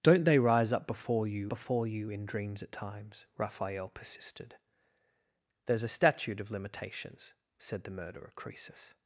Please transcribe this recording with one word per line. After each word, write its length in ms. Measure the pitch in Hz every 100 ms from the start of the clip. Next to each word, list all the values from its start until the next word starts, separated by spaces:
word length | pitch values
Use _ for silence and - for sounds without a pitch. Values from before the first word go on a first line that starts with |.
"Don't 200 | 156 180
they 160 | 165 147
rise 340 | 120 117 113
up 140 | 120 -
before 400 | 110 - 117 107
you 240 | 104 101
before 380 | 113 - 123 113
you 220 | 110 107
in 160 | 101
dreams 380 | 101 107 104 101
at 100 | -
times?" 560 | - 101 104 104 - - -
Raphael 520 | 104 - 98 98 92
persisted. 680 | - - - - - 120 - _ _ _ _ _ _ _ _ _ _ -
"There's 160 | 113
a 60 | 113
statute 520 | - 165 - - 101
of 100 | 104
limitations," 840 | 104 98 - 101 - - - - _ _ _
said 260 | - 104
the 60 | 98
murderer 420 | 95 85 71 -
Croesus. 600 | - - - - - - _